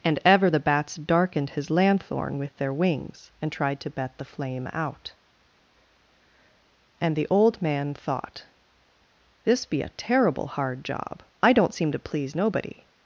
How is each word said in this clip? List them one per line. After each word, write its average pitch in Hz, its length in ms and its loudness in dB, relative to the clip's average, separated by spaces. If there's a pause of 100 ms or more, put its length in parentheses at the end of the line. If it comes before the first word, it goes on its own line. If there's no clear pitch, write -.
And 156 220 2
ever 190 240 8
the 156 100 4
bats 147 360 0
darkened 165 560 0
his 139 180 -6
lanthorn 156 680 0
with 139 200 -8
their 135 160 -4
wings 160 580 -4 (100)
and 156 100 -4
tried 139 300 -2
to - 80 -8
bet 131 280 -6
the 135 80 -10
flame 127 480 -8
out. 151 400 -8 (1900)
And 165 160 0
the 151 140 0
old 214 320 4
man 143 320 -2
thought: - 540 -8 (960)
"This 247 220 2
be - 160 -2
a - 80 -6
terrible 226 580 0
hard 135 360 -4
job; - 400 -8 (180)
I 233 120 6
don't 214 200 4
seem 156 180 0
to 139 80 -4
please 143 360 -6
nobody." - 500 -4 (200)